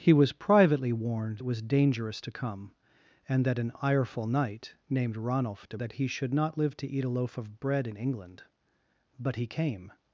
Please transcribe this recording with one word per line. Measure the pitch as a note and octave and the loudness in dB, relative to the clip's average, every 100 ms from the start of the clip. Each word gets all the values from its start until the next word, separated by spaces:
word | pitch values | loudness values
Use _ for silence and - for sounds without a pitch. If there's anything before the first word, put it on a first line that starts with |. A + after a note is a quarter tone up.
He | - | 8
was | D3+ C#3 | 8 6
privately | - - G#3 F3+ C#3+ B2+ | 2 4 6 8 4 0
warned | A#2 A2+ A2+ A2 A2 | -2 -2 -2 -4 -4
it | |
was | B2+ A2+ | -4 -4
dangerous | A2 C#3 C#3+ A#2 A2 - | 2 4 4 2 -4 -8
to | - | -12
come, | - B2 G2 G2 _ _ _ _ _ - | -8 -8 -8 -14 _ _ _ _ _ -2
and | C3 | 0
that | C3 A#2+ | 2 0
an | A#2 - | -4 -2
ireful | C#3 C#3 B2 - A2 | 0 2 0 -4 -2
knight, | C3+ B2 G#2+ - - _ | 0 -2 -6 -16 -20 _
named | C3 A#2+ | -2 -2
Ranulf | A2+ A#2 C3 A#2+ G2+ - | -4 -2 -2 -2 -6 -12
de | G#2 | -8
That | A#2+ | -8
he | - C3 | -4 -4
should | - B2+ | -2 -2
not | C#3 D#3 D#3 | 0 0 0
live | D3+ - | -2 -2
to | C3+ | -6
eat | C3+ | -4
a | B2+ | -2
loaf | B2 B2 - | -2 -2 -6
of | G#2+ G#2+ | -10 -6
bread | C3+ C#3 A#2+ | -2 -2 -2
in | G2+ | -4
England; | B2+ A2+ F2+ F#2 - _ _ _ _ _ _ - | -4 -4 -8 -18 -20 _ _ _ _ _ _ -6
but | B2 A#2+ | -4 -4
he | A#2+ | -4
came. | - D#3+ G2+ F#2+ - _ | -2 -2 -4 -12 -20 _